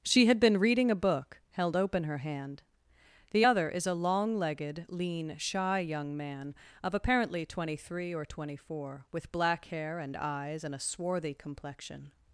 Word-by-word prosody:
She 250 Hz, -2 st, +8 dB
had 245 Hz, 0 st, +7 dB
been 220 Hz, -3 st, +8 dB
reading 240 Hz, +5 st, +5 dB
a 220 Hz, -, +5 dB
book 175 Hz, -8 st, 0 dB
held 175 Hz, -1 st, -1 dB
open 185 Hz, -2 st, +1 dB
her 150 Hz, -1 st, -4 dB
hand. 140 Hz, -1 st, -8 dB, 0.7 s
The 215 Hz, +3 st, +6 dB
other 190 Hz, -11 st, +6 dB
is 180 Hz, +1 st, -2 dB
a 180 Hz, -, +1 dB
long 195 Hz, +5 st, +1 dB
legged, 155 Hz, 0 st, -4 dB
lean, 170 Hz, -3 st, -5 dB
shy 190 Hz, +4 st, 0 dB
young 150 Hz, -4 st, -4 dB
man, 140 Hz, -1 st, -8 dB, 0.3 s
of 185 Hz, +2 st, -3 dB
apparently 205 Hz, -6 st, +2 dB
twenty 160 Hz, -1 st, -4 dB
three 175 Hz, +3 st, -7 dB
or 155 Hz, -2 st, -5 dB
twenty 150 Hz, -1 st, -9 dB
four, 140 Hz, -2 st, -10 dB
with 165 Hz, -1 st, -8 dB
black 170 Hz, -1 st, +1 dB
hair 160 Hz, -1 st, -6 dB
and 140 Hz, -3 st, -7 dB
eyes 150 Hz, +1 st, -5 dB
and 150 Hz, -2 st, -6 dB
a 135 Hz, -, -9 dB
swarthy 175 Hz, -1 st, -2 dB
complexion. 140 Hz, -, -12 dB
165 Hz, 175 wpm, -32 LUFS, 145-185 Hz, 0.7 s, She